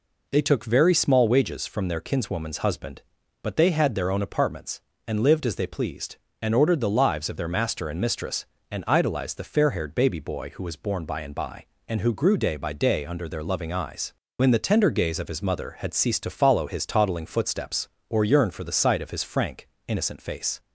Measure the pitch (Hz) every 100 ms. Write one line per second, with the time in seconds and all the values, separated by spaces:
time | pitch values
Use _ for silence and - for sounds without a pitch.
0 | _ _ _ 147 143 139 - 120 175 175
1 | - 131 113 131 107 71 - - 95 82
2 | - 135 113 87 80 76 107 90 69 69
3 | _ _ _ _ 110 107 180 156 147 98
4 | 92 98 101 - 123 78 - - _ _
5 | - 107 127 156 131 98 92 - 107 69
6 | - - _ _ 110 117 151 165 110 107
7 | 123 78 - 85 85 92 113 - 80 80
8 | 117 - - - - _ _ 101 101 147
9 | 139 76 67 - 90 - 147 92 76 117
10 | 131 87 73 73 71 - 90 80 104 98
11 | 80 80 73 73 71 - - _ - 110
12 | 110 107 165 202 98 76 76 76 131 87
13 | 73 87 82 78 80 92 82 90 78 -
14 | - _ _ - 131 117 - 220 190 104
15 | 85 82 82 80 98 82 67 - 92 -
16 | 123 110 - - 135 104 78 82 - 110
17 | 101 85 78 117 - - 69 - - _
18 | _ 110 107 143 104 - 80 - 131 92
19 | 78 85 - 139 92 65 - _ - 104
20 | - 78 - 73 - - _